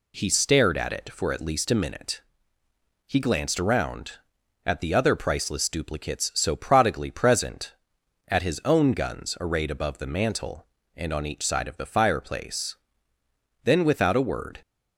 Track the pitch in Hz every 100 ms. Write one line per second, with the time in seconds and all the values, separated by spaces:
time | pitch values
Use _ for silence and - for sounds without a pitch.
0 | _ - 101 - - 139 107 71 60 -
1 | - - 78 65 80 78 - 117 76 -
2 | - - _ _ _ _ _ _ _ _
3 | _ 139 123 87 73 - 92 120 71 57
4 | - - _ _ _ _ - 87 82 95
5 | 151 117 - 73 - 73 - 82 73 78
6 | - 69 - - - 73 - 135 113 73
7 | 71 - 123 117 65 50 - _ _ _
8 | _ _ _ 92 90 73 - 160 143 85
9 | 65 50 - - 85 82 76 69 76 69
10 | 67 80 110 98 50 - _ _ _ -
11 | 82 76 76 - - 65 62 - - -
12 | 110 78 - - - - - - _ _
13 | _ _ _ _ _ _ - 165 156 139
14 | 90 117 123 69 - - _ _ _